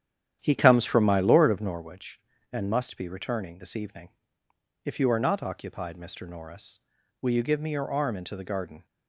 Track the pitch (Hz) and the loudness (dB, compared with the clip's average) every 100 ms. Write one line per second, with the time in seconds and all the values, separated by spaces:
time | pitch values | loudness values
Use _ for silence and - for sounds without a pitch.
0 | _ _ _ _ - 143 131 123 - 120 | _ _ _ _ -2 6 8 8 6 4
1 | 107 98 95 151 147 98 104 85 82 92 | 6 4 6 6 6 2 -2 -6 -10 -16
2 | - - _ _ _ 120 101 113 - - | -18 -20 _ _ _ -6 -2 -2 -2 -8
3 | 90 95 - 117 90 87 98 113 104 - | -8 -8 -4 -4 -6 -10 -8 -6 -6 -12
4 | 87 _ _ _ _ _ _ _ - - | -20 _ _ _ _ _ _ _ -10 0
5 | 131 113 131 196 101 87 95 - 87 85 | 2 2 0 -2 -4 -8 -10 -8 -10 -8
6 | 87 - 87 85 80 85 - - _ _ | -12 -12 -12 -12 -12 -10 -10 -12 _ _
7 | _ _ 127 120 123 151 156 147 139 139 | _ _ 0 0 0 -2 -2 -4 -2 -2
8 | 143 101 87 95 92 98 92 117 _ _ | -2 -4 -8 -10 -4 -6 -6 -12 _ _